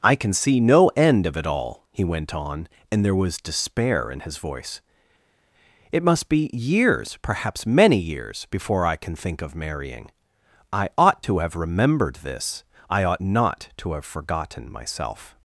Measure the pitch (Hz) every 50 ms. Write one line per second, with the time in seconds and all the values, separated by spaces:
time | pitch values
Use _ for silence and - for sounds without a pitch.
0 | - 107 139 - - 104 92 - - 139 135 123 117 113 139 170 185 - - 139
1 | 156 160 135 104 85 82 71 80 73 80 73 69 60 60 - - _ _ _ -
2 | 95 85 82 80 78 - - 78 73 73 73 76 80 - _ _ _ _ 107 107
3 | 101 101 95 95 95 90 - - - 85 80 - - - _ 117 117 127 113 73
4 | 58 57 65 71 - 80 73 - - 78 69 64 - - - - _ _ _ _
5 | _ _ _ _ _ _ _ _ _ _ _ _ _ _ _ _ _ _ - -
6 | 170 175 170 156 - _ 156 156 156 - - 120 113 131 175 214 247 240 - 58
7 | 55 - - - - - 101 - - 110 - - - 110 120 135 214 220 143 98
8 | 85 82 76 65 57 52 - - - _ - 92 - - 104 92 87 85 80 -
9 | - 92 82 - - 95 82 - 82 73 78 85 78 78 76 71 69 65 62 57
10 | 52 - _ _ _ _ _ _ _ _ _ _ _ _ - 101 98 - _ -
11 | 170 196 - - - - 101 82 82 85 - 82 82 82 85 95 117 143 156 147
12 | 92 69 65 - - 69 64 - - - - - _ _ _ _ _ _ 90 101
13 | 95 87 90 - 95 95 98 117 120 95 - _ - - - - - 90 78 73
14 | - - - 78 76 - 82 80 78 - - - - - - 57 - - - -
15 | 76 57 52 - - - _ _ _ _